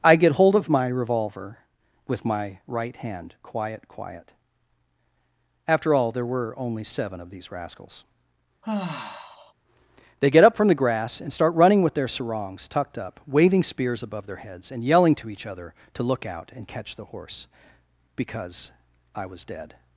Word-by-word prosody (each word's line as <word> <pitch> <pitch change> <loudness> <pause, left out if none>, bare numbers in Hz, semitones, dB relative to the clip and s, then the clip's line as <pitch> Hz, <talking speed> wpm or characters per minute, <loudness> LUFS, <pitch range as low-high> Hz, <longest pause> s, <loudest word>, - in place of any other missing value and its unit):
I 160 0 +10
get 165 0 +5
hold 190 +6 +6
of 210 - +2
my 135 -5 +2
revolver 115 -4 -4 0.5
with - - -5
my 105 -4 -4
right 120 0 -6
hand 100 -8 -12
quiet 110 -1 -8
quiet. - - -15 1.4
After 160 -1 +2
all, 125 -5 +2
there 125 0 -5
were 120 -2 -5
only 115 -4 -6
seven 95 -4 -6
of 85 - -17
these 90 -1 -17
rascals. 85 -1 -14 2.2
They 140 - +4
get 160 +3 +8
up 225 +1 +9
from 210 -1 +3
the 180 - +6
grass 120 -4 -1
and 140 - -9
start 160 +2 +2
running 185 +5 +7
with 165 -4 +1
their 140 -3 -1
sarongs 110 -6 -6
tucked 145 -2 -4
up, - - -12
waving 175 +6 +4
spears 125 -5 -3
above 105 -3 -11
their - - -12
heads, 95 0 -13
and 120 -3 -8
yelling 165 +1 +6
to 110 -4 -12
each 100 - -12
other 90 -3 -13 0.2
to 125 - -5
look 130 +1 -3
out - - -11
and - - -15
catch - - -11
the - - -15
horse, - - -13 0.7
because 90 +6 -7 0.4
I - - -8
was - - -13
dead. - - -14
120 Hz, 170 wpm, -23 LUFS, 105-150 Hz, 2.2 s, I